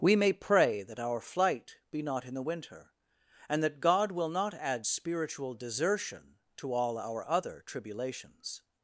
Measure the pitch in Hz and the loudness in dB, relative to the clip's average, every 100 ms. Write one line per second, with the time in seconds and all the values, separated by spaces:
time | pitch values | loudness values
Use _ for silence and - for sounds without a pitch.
0 | 180 208 202 190 - 202 139 104 98 113 | 6 6 4 2 4 6 6 4 -6 -4
1 | 120 120 - 175 185 127 - - _ 151 | -2 -2 -2 2 2 2 -8 -20 _ -4
2 | 151 131 123 131 135 170 - - - _ | -2 -4 -4 -6 -4 -6 -10 -16 -20 _
3 | _ _ _ _ - 151 156 147 165 185 | _ _ _ _ -2 0 0 2 4 4
4 | 208 175 160 175 202 175 151 123 107 - | 2 0 -2 0 -2 -4 -4 -2 -4 -6
5 | 165 170 160 - 135 117 120 113 170 202 | -4 -4 -4 -4 -8 -6 -8 0 0 0
6 | - - 69 _ _ - 135 123 120 113 | -4 -12 -18 _ _ -10 -2 0 0 -2
7 | 107 113 123 175 120 76 - 135 107 104 | -4 -6 0 0 0 -10 -10 -10 -8 -6
8 | 131 127 - _ - - _ _ | -6 -6 -16 _ -14 -14 _ _